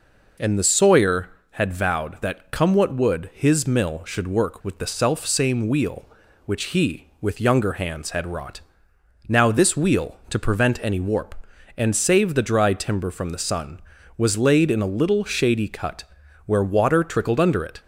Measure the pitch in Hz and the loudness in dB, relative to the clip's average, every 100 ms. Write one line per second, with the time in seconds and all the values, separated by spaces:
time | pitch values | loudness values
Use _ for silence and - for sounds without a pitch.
0 | _ _ _ _ 110 101 - - 196 175 | _ _ _ _ 0 0 0 4 6 6
1 | 95 90 90 - _ - 101 90 95 82 | 4 0 -6 -20 _ -4 -4 -2 -2 -2
2 | 78 - 95 - _ - 170 190 196 127 | -6 -6 -8 -8 _ 0 2 4 2 2
3 | 123 85 92 - 139 156 127 123 87 80 | 0 0 -6 0 2 2 0 0 0 -4
4 | - - 90 101 98 - 101 - - - | -8 -6 -2 -2 -2 -4 -10 -8 -10 -2
5 | 120 160 - - 131 123 110 147 98 - | -2 -2 -4 -2 0 0 0 0 -2 -6
6 | - - _ _ - 101 - 180 139 - | -18 -20 _ _ -6 -6 -2 0 0 -2
7 | _ _ 104 - 117 127 104 90 87 80 | _ _ -6 -2 2 2 0 -2 -6 -6
8 | 85 87 85 82 67 - - _ _ _ | -6 -6 -6 -10 -10 -18 -20 _ _ _
9 | _ _ - 117 117 113 185 - 185 107 | _ _ 0 4 4 4 2 2 2 0
10 | 73 - - 113 - 104 123 120 110 95 | -2 -12 -6 -2 0 2 2 0 -2 -2
11 | 92 104 - - - - - - 113 107 | 0 -2 -4 -14 -16 -20 -18 -2 -2 0
12 | - 185 208 139 110 110 104 95 - 101 | 2 2 2 0 0 2 2 0 -4 -4
13 | 92 - 90 85 - 90 73 82 - - | -4 -6 -8 -6 -4 -6 -6 -16 -20 -20
14 | - - 113 104 131 151 165 113 98 101 | -20 -2 0 2 4 4 4 0 -2 0
15 | 170 208 202 - 123 113 104 - 80 - | 0 0 -2 0 0 0 -2 -6 -8 -10
16 | - - - - - 104 98 104 120 160 | -20 -20 -20 -20 -2 0 2 2 4 2
17 | 165 - - 120 180 113 80 - | 0 -2 0 2 2 2 -4 -12